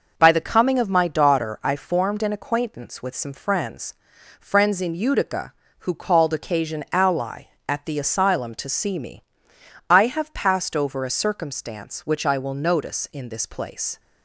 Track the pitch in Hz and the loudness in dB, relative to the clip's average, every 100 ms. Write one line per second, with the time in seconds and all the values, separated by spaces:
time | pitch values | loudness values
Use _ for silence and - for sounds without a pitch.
0 | _ _ 160 160 - 220 254 262 208 185 | _ _ 6 6 2 2 4 2 2 2
1 | 175 151 143 139 110 110 135 143 - 175 | 2 4 4 4 0 -4 -4 -4 -2 0
2 | 190 208 214 208 - 233 247 - 117 - | 0 -2 -4 -4 -4 -4 -2 -8 -14 -10
3 | 127 - 143 139 - 196 123 76 - _ | -10 -8 -10 -8 -2 -2 -2 -8 -16 _
4 | _ _ - - - 202 208 180 180 165 | _ _ -20 -20 0 2 2 0 -4 -2
5 | 240 262 - 104 65 _ _ _ - 165 | 0 0 0 -4 -8 _ _ _ -6 -6
6 | - 170 160 156 - 165 156 156 - 180 | 2 4 4 0 -2 -2 -2 -4 -2 2
7 | 190 165 117 - - _ - 147 - 151 | 2 2 -4 -10 -16 _ -6 -6 -4 -4
8 | 139 - 196 170 120 113 139 - 202 180 | -2 2 2 2 -2 -8 -8 -4 -2 -4
9 | 98 - _ _ _ _ - - _ 180 | -6 -12 _ _ _ _ -20 -20 _ 6
10 | 233 311 311 - 196 185 - 151 143 135 | 6 -2 -6 -2 0 0 -2 -2 -2 -2
11 | 131 - 214 208 151 - - 107 - - | -4 -2 -2 -2 -8 -10 -10 -12 -12 -12
12 | - 151 151 139 135 139 160 170 - - | -4 -2 0 0 -2 -2 0 0 -2 -8
13 | - 143 123 113 - - 107 - - - | -8 -10 -10 -8 -8 -6 -8 -6 -10 -10
14 | _ _ | _ _